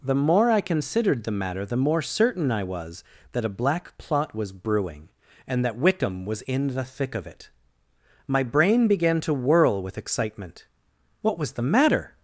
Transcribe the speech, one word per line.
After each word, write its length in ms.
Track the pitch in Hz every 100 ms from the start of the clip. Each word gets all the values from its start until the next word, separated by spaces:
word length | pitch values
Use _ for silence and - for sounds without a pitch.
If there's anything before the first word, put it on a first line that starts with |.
The 120 | 127
more 340 | 135 147 180 233
I 120 | 214
considered 640 | - 160 - 226 214 127
the 60 | 110
matter 320 | 104 95 90
the 140 | 98 120
more 240 | 139 160
certain 500 | - - 233 185 143
I 120 | 107
was 400 | 92 90 82 87 _ - -
that 120 | 123
a 140 | 110 98
black 360 | 127 170 - -
plot 340 | - 147 156
was 180 | 110 101
brewing, 580 | 95 110 107 92 76 78 _ _ _
and 180 | - 127
that 140 | 123 110
Wickham 480 | 165 185 110 92
was 160 | 92 107
in 260 | - 131 139
the 180 | 127 131
thick 280 | - 131
of 140 | 123 85
it. 220 | - - _ _ _ _ _ _ _ -
My 160 | 135
brain 460 | 127 139 175 240 226
began 320 | 190 165 165
to 120 | 160
whirl 480 | 139 123 170 143 101
with 160 | 92 107
excitement. 720 | - - 110 - 90 - _ _ _ _ _ _
What 160 | - -
was 160 | 143
the 100 | -
matter? 500 | 123 214 302 131 - _